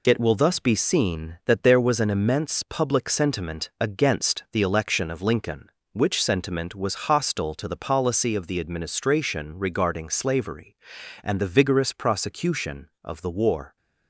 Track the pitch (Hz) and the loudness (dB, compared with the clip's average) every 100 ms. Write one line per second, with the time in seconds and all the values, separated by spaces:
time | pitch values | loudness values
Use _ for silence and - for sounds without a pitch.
0 | - 120 117 104 160 180 127 107 - 175 | 4 4 4 4 2 2 0 0 2 2
1 | 98 82 80 82 - 117 127 127 120 113 | 2 -2 -8 -6 0 4 6 6 6 2
2 | 107 101 104 135 160 - - - 147 139 | 2 2 2 0 -2 -6 -8 -4 0 0
3 | - - 147 117 85 80 - _ 110 98 | 0 0 0 0 -6 -6 -10 _ -4 2
4 | 139 113 - - - 110 95 104 - - | 2 2 -2 -4 -2 0 2 2 0 -2
5 | 82 82 98 117 - 73 - _ _ 101 | -2 -2 0 0 -2 -10 -14 _ _ -2
6 | 165 - - 95 - 87 85 98 95 - | 0 0 0 -2 -2 -6 -6 -6 -6 -4
7 | - 147 - - 78 76 82 85 - 135 | 0 0 0 -4 -6 -6 -8 -8 -2 0
8 | 127 117 123 104 85 87 80 85 82 - | 0 0 0 -2 -2 -4 -4 -6 -6 -4
9 | 131 151 139 82 76 85 95 85 87 82 | 0 0 -2 -6 -8 -4 -4 0 -2 -2
10 | 80 - 131 131 92 73 - _ - - | -6 -4 0 -2 -2 -12 -16 _ -20 -18
11 | - - - 98 95 95 139 135 131 - | -18 -10 -4 -2 4 4 6 2 0 -2
12 | 123 104 - - 175 160 85 71 73 _ | -2 0 -4 -6 -6 -6 -8 -10 -16 _
13 | - 80 90 85 113 80 67 _ _ _ | -12 -8 -6 0 2 2 -6 _ _ _